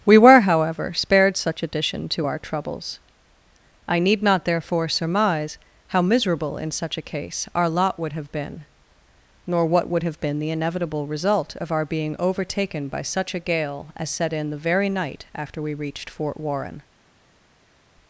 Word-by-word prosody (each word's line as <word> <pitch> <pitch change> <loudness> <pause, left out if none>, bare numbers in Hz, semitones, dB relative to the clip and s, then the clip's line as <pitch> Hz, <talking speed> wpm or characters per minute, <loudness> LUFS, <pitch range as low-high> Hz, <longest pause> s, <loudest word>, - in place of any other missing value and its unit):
We 215 0 +10
were, 255 +3 +12
however, 160 -4 +1
spared 195 +2 +5
such 160 -1 -2
addition 155 - -3
to - - -1
our - - -3
troubles. - - -7 0.9
I 175 - +1
need 200 +4 +3
not 195 -5 +4
therefore 165 0 -1
surmise, 165 -2 0 0.3
how 185 - +2
miserable 180 - +1
in 155 - -6
such 165 +2 -3
a 160 - -7
case, 145 -2 -6
our 175 -1 +2
lot 180 +2 0
would 160 -2 -5
have 155 -2 -9
been, 150 +1 -8 0.8
nor 170 -1 +1
what 170 +1 +2
would 170 -1 -1
have 165 -3 -5
been 150 -1 -2
the 155 +1 -3
inevitable 160 -2 -3
result 160 +3 -1
of 170 - -8
our 155 -1 0
being 155 0 -4
overtaken 185 -4 -2
by - - -6
such 190 +6 -3
a - - -2
gale 155 -4 -3
as 160 -3 -4
set 165 -1 -1
in 150 -1 -4
the 150 - -6
very 175 +6 +1
night 185 -7 -5
after 150 +1 -8
we 150 0 -4
reached 145 -1 -8
Fort 150 0 -6
Warren. 145 -3 -6
165 Hz, 170 wpm, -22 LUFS, 150-180 Hz, 0.9 s, were